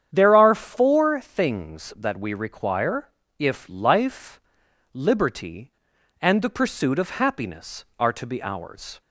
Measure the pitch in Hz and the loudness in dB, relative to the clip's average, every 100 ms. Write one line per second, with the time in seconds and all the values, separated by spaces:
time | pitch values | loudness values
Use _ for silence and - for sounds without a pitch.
0 | _ 190 196 214 214 214 - - 262 302 | _ 4 8 8 8 4 -4 0 4 4
1 | 311 294 - - 160 104 78 78 - 104 | 2 -2 -6 -2 -2 -2 -8 -14 -16 -8
2 | 107 98 104 104 110 - 104 95 131 254 | -6 -4 -6 -6 -8 -6 -4 -2 -2 -4
3 | - _ _ _ 143 - - 92 113 185 | -10 _ _ _ -2 -2 -12 -2 2 2
4 | 262 - - - _ _ _ _ _ 127 | 2 -6 -20 -20 _ _ _ _ _ -4
5 | 156 233 151 - 90 87 123 _ _ _ | 0 0 0 -4 -14 -14 -18 _ _ _
6 | _ _ 170 208 240 - 254 - 139 139 | _ _ 2 2 0 -4 -4 -2 -2 0
7 | 185 - 262 - 104 80 - - _ _ | -4 -2 -4 -2 -10 -10 -16 -18 _ _
8 | 117 117 120 123 101 95 85 - - - | -2 -2 -10 -8 -8 -10 -12 -16 -20 -20
9 | _ | _